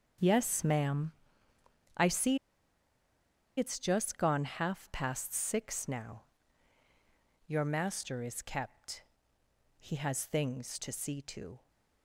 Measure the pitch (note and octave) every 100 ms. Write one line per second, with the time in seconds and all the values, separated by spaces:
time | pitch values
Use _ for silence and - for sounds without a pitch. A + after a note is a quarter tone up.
0 | _ _ F3+ A3+ - - D#3 D3+ C#3+ C#3+
1 | D#3 - _ _ _ _ _ _ _ -
2 | F3 - B3+ C4+ _ _ _ _ _ _
3 | _ _ _ _ _ - A#3+ - - G3
4 | - - E3 D3 C3+ - E3+ F#3+ - -
5 | C3 B2+ - - - G#3+ - - - B2+
6 | A2+ A#2 _ _ _ _ _ _ _ _
7 | _ _ _ _ - D#3 D3 D3+ F#3 -
8 | - B2+ A#2+ - - C#3+ B2+ _ - -
9 | _ _ _ _ _ _ _ _ - C#3+
10 | D3 C3+ - D#3 C#3 B2+ - - - -
11 | - C#3+ - - F2+ B2 _ _ _ _